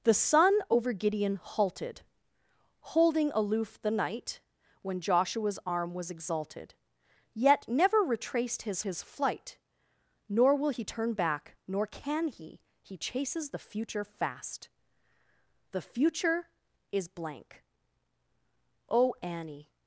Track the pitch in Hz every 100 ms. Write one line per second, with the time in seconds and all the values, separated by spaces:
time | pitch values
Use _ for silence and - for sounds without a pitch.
0 | - 208 - 302 370 415 - 240 233 196
1 | 208 202 202 196 - - 196 - 139 -
2 | _ _ _ _ _ _ _ _ - 320
3 | 330 302 294 - 208 220 220 - 208 220
4 | 156 233 - - _ _ _ _ 190 185
5 | 170 175 185 233 208 196 - 175 175 175
6 | 170 165 - 160 156 - 80 _ _ _
7 | _ _ _ 220 269 285 - 254 381 440
8 | 339 233 - 247 247 - 226 185 208 175
9 | - - 277 165 - - _ _ _ _
10 | _ _ _ 208 262 285 294 247 208 -
11 | 226 202 165 147 - _ - 190 214 -
12 | 277 302 330 - 156 - _ _ - 185
13 | - 254 277 330 294 156 - 208 220 208
14 | 208 _ 151 127 - - - _ _ _
15 | _ _ _ _ _ _ _ 185 - 233
16 | 311 - 339 339 349 _ _ _ _ 202
17 | 175 - 160 127 - - _ _ _ _
18 | _ _ _ _ _ _ _ _ _ 233
19 | 254 - 175 170 160 147 147 _